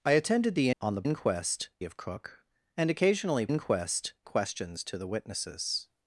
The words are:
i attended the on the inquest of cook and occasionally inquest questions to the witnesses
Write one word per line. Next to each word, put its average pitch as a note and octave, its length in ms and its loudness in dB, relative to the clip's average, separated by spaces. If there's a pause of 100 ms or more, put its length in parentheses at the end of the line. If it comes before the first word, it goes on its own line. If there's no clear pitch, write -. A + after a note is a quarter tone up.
i C#3+ 100 6
attended A3 420 4
the C3+ 160 4 (100)
on G#2 160 0
the G2 120 -2
inquest G2 680 -2 (160)
of F2 140 -10
cook - 480 -12 (320)
and E3 140 2
occasionally F3 560 2
inquest G2+ 680 -2 (140)
questions F2+ 580 -4
to - 140 -8
the F#2 100 -6
witnesses - 800 -6 (180)